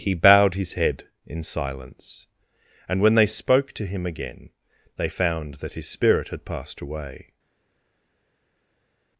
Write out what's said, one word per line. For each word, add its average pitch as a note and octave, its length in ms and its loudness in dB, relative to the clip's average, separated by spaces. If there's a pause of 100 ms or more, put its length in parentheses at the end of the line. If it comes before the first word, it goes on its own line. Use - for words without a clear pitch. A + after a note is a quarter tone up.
He G2 120 0
bowed G2 400 6
his F#2+ 180 -4
head D#2 300 0 (240)
in D#2+ 160 -6
silence, C2+ 840 -8 (600)
and F#2+ 140 0
when A2 140 6
they A2 100 6
spoke - 480 0
to G#2+ 120 -6
him F2+ 200 -6
again C#2+ 460 -8 (440)
they E2 140 -2
found D#2+ 480 -2
that - 180 -10
his D2+ 160 -6
spirit F#2+ 400 2
had - 160 -10
passed C#2+ 360 -8
away. D2 520 -10 (1900)